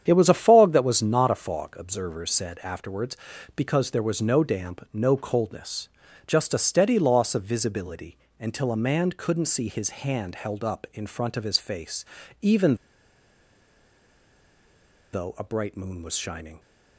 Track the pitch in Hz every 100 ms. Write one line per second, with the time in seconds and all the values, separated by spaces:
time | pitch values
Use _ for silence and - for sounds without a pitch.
0 | - 175 180 175 - 226 202 147 127 117
1 | 107 120 127 104 - 80 76 - 90 101
2 | 90 80 85 - 90 87 92 92 - 95
3 | 123 - - - - - 135 143 123 127
4 | 110 104 110 135 147 98 90 87 - 107
5 | 127 135 - 123 107 - - - - _
6 | _ - - 156 - 127 - 170 202 233
7 | 143 123 117 120 98 117 113 104 85 82
8 | - _ _ _ 113 - 131 110 123 156
9 | 180 - - 170 156 - 110 - 101 -
10 | 139 131 95 85 107 104 113 95 - -
11 | 104 - 120 127 107 - - 92 80 -
12 | - - - - 202 220 180 117 _ _
13 | _ _ _ _ _ _ _ _ _ _
14 | _ _ _ _ _ _ _ _ _ _
15 | _ 98 87 - 107 110 104 101 95 90
16 | 82 - - 82 80 78 _ _ _